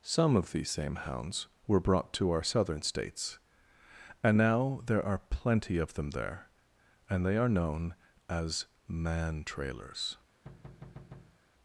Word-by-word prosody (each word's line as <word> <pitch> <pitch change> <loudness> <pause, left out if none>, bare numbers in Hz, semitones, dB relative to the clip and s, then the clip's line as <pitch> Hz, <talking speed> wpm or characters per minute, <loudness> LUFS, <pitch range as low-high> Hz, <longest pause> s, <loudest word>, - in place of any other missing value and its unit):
Some 160 -5 +5
of 95 -7 +3
these - - -2
same - - -2
hounds 65 -1 -5 0.2
were 95 -3 +5
brought 95 -1 +2
to 95 -3 +2
our 80 -1 +1
Southern 85 -8 +1
States, - - -3 0.8
and 105 0 +7
now 120 +5 +4
there 110 -4 +2
are 95 -1 -2
plenty 110 -7 +1
of 80 - -2
them 75 -2 -4
there, - - -6 0.6
and 90 -2 +1
they 95 +3 +3
are 125 +2 +4
known 85 -3 0 0.3
as 80 -1 -2 0.2
"man 80 -1 -3
trailers." 70 -3 -5
90 Hz, 135 wpm, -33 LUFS, 80-110 Hz, 0.8 s, and